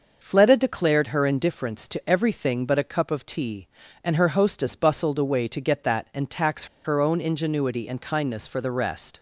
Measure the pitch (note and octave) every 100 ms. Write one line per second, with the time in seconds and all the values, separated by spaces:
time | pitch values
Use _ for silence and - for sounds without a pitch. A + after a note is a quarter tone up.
0 | _ _ - G3 G#3+ C4 B3+ - E3 D3+
1 | C3 C#3+ C#3 C#3 C3+ - B2 A2 - -
2 | - F3+ A3+ - C#3+ B2 B2+ C#3+ C#3 -
3 | D#3+ D3 - - B2 G#2 - _ - -
4 | E3+ D#3+ F3 D3+ G3+ - B2+ - D#3 D3
5 | D#3+ C#3+ C#3 C3+ A#2 - C3+ C#3+ C3 A2+
6 | - C#3 C#3 - D#3 - - _ - D3
7 | D3 E3+ D#3+ D#3 D#3 D3+ C3+ A#2+ A#2 B2+
8 | - D3+ C#3+ A2 - C3+ B2+ B2 G#2 D#2+
9 | - -